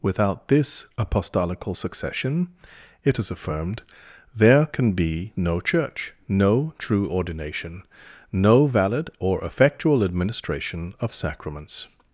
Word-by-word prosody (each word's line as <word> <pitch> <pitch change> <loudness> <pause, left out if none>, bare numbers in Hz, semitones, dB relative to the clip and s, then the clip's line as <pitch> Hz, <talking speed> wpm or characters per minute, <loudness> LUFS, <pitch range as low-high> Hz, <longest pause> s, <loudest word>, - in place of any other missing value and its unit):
Without 100 0 -1
this 145 +1 +3
apostolical 90 -4 -2
succession, 175 +7 -3 0.5
it 135 -3 +2
is 105 -5 -2
affirmed, 85 +5 -6 0.5
there 125 +8 +7
can 130 -8 +1
be 90 +3 -3
no 85 -1 -1
Church, - - -1
no 105 +11 +3
true 100 -3 0
ordination, 85 0 -5 0.5
no 110 +9 +6
valid 125 +6 +1
or 95 0 0
effectual 140 -1 +3
administration 90 -1 -3
of 115 -1 -4
sacraments. 75 0 -5
100 Hz, 110 wpm, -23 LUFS, 90-130 Hz, 0.5 s, there